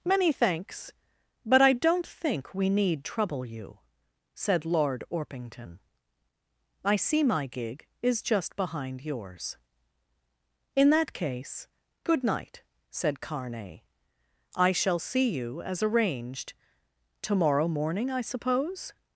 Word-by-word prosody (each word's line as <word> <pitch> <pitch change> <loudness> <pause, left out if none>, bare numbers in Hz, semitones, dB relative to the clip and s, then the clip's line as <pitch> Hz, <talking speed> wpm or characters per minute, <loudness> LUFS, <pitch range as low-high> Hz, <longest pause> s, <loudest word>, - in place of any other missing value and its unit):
"Many 370 -2 +4
thanks, 180 - -1 0.5
but 260 +4 +7
I 270 0 +9
don't 330 +7 +2
think 235 - -4
we 195 0 +1
need 190 -7 +1
trouble 150 - -2
you," 115 -4 -12 0.5
said 175 -5 0
Lord 150 -6 +1
Orpington. 125 - -8 1.0
"I 205 +2 +4
see 305 +9 +2
my 215 - +2
gig 125 +1 -7 0.2
is 245 -2 +1
just 200 -6 0
behind 145 -8 -5
yours." 100 - -6 1.2
"In 275 +1 +7
that 315 0 +4
case, 130 -1 -5 0.4
good 330 -6 +2
night," 235 - -2 0.3
said 150 -5 -2
Carne. 120 - -7 0.7
"I 180 0 +5
shall 185 -1 +2
see 255 +9 +1
you 130 - -5
as 185 +1 -4
arranged, 140 - 0 0.7
to 205 - 0
morrow 155 -4 +3
morning, 165 - -1
I 260 -1 -1
suppose?" 255 +9 -2
175 Hz, 120 wpm, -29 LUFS, -, 1.2 s, I